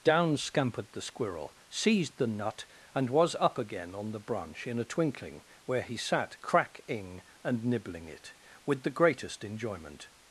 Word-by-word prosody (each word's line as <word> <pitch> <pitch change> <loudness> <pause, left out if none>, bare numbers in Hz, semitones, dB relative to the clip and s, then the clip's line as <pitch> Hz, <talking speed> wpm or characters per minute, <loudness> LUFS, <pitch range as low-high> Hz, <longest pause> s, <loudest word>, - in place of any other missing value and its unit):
Down 160 -1 +7
scampered 135 -3 0
the - - -8
squirrel, - - -5
seized 205 - +3
the - - +3
nut, 110 -1 -4 0.3
and 135 -1 +3
was 160 +6 +5
up 170 -6 +3
again 100 -7 -5
on 105 +2 -6
the 110 - -7
branch 105 - -6
in 120 -2 -3
a 115 - -1
twinkling, 155 +1 -2 0.2
where - - 0
he - - -8
sat - - 0
crack - - +3
ing 90 -4 -7 0.2
and 120 -2 0
nibbling 100 -9 -2
it, 80 - -14 0.3
with 140 -2 +1
the 160 - 0
greatest 160 -5 +3
enjoyment. 100 - -8
120 Hz, 170 wpm, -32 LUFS, 105-150 Hz, 0.3 s, Down